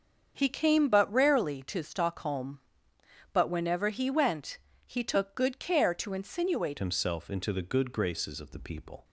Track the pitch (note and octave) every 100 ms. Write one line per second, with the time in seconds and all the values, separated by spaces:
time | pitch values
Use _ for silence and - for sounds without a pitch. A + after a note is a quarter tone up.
0 | _ _ _ - C4+ - D#4 D#4 C#4+ G#3
1 | - A3+ C#4+ C#4 D#3+ C#3 C3 F#3+ D3+ -
2 | E3+ - D#3 C#3+ C3 C#3+ _ _ _ _
3 | _ - - F#3+ C#3 E3+ E3+ F3 G#3 G3+
4 | C4 C#4 C4 D#3 - - _ _ _ E3+
5 | - G3+ F#3+ - C4 - - E4+ G3+ F3
6 | G#3+ F#3+ G3 - F4+ C#4 E3 D3 F#2 -
7 | F2+ E2+ - G2 - F#2+ F2+ C3 B2+ A2+
8 | F#2 E2 - D2 D2 - - D#2+ - -
9 | _